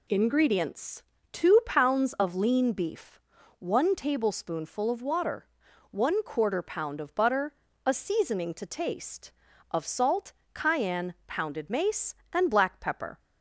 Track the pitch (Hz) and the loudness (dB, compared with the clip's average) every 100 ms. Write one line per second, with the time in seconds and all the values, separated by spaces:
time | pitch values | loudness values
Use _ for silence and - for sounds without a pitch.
0 | _ 196 226 285 302 190 151 - - - | _ 2 2 4 4 2 0 -6 -16 -16
1 | _ _ _ - 339 427 466 294 254 269 | _ _ _ 2 6 6 6 4 4 4
2 | 262 - 190 180 220 254 247 202 165 - | 0 0 -2 0 2 2 2 0 -4 -4
3 | - - _ _ - _ 175 214 339 392 | -20 -20 _ _ -20 _ -2 2 2 0
4 | 285 277 220 - - 165 160 - 214 240 | -2 0 -2 -4 -6 -6 -6 -4 -4 -2
5 | 254 330 269 107 _ _ _ - _ 196 | -2 -2 -2 -6 _ _ _ -20 _ -2
6 | 262 403 403 - 214 190 - - 151 147 | 0 0 -2 0 0 0 -4 -6 -4 -6
7 | 147 - 226 262 294 _ _ _ - 269 | -6 0 2 2 -4 _ _ _ -2 -2
8 | - 440 349 196 170 160 196 - 330 - | -2 0 0 0 -2 -6 -10 -6 -4 -6
9 | - - - _ _ - _ 165 - - | -10 -16 -20 _ _ -20 _ -6 -4 0
10 | 254 370 - _ _ - 302 320 190 180 | 0 0 -4 _ _ -2 0 0 0 -2
11 | 180 - - - 160 147 151 240 392 - | -4 -10 -10 -6 -4 -6 -4 0 0 -2
12 | - - _ 349 370 208 185 _ - - | -8 -12 _ 0 2 4 2 _ -6 -6
13 | - - _ _ | -8 -12 _ _